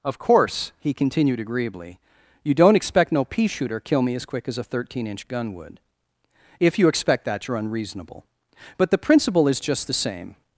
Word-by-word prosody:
"Of - - -5
course," - - +3
he 145 - -3
continued 135 -2 0
agreeably, 105 -7 -7 0.4
"you 145 - +1
don't 180 +7 +8
expect 180 -3 +2
no 145 -4 +2
pea 225 - -1
shooter 125 - -5
kill 140 +3 -1
me 125 0 -1
as 125 - -7
quick 130 -4 -8
as 130 -2 -5
a 125 - -5
thirteen 125 -1 -6
inch 100 -1 -11
gun 120 -4 -6
would. 85 -4 -17 0.8
If 170 +3 +3
you 180 - +7
expect 155 - +1
that 105 -1 -5
you're 125 -3 -3
unreasonable. 105 -5 -8 0.5
But 185 -2 +1
the 195 - +5
principle 200 - +4
is 135 -3 +1
just - - -3
the - - -6
same. - - -3
125 Hz, 195 wpm, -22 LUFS, 110-160 Hz, 0.8 s, don't